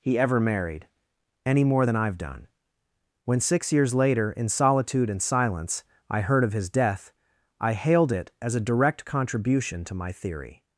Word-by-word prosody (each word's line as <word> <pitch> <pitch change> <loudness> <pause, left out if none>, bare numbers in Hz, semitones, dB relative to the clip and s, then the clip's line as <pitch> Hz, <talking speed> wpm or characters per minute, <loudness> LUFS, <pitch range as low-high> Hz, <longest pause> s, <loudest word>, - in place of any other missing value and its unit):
He 125 -2 0
ever 130 -2 +3
married, 95 -9 -2 0.6
any 135 +2 +4
more 135 -1 +4
than 120 -3 +2
I've 110 -4 -1
done. 70 -9 -12 0.8
When 125 0 +1
six 175 +7 +1
years 140 -5 +3
later, 130 -5 +2
in 115 -2 -4
solitude 130 -1 +2
and 95 -2 -6
silence, 100 -8 -1 0.2
I 105 - -1
heard 135 +4 +3
of 105 - -2
his 100 -5 -4
death 105 -6 -1 0.5
I 115 +1 +1
hailed 160 +4 +3
it 90 - -5
as 120 0 -3
a 120 - 0
direct 125 +7 +1
contribution 125 - -2
to 95 - -10
my 90 0 -7
theory. 80 -9 -10
120 Hz, 175 wpm, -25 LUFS, 100-130 Hz, 0.8 s, any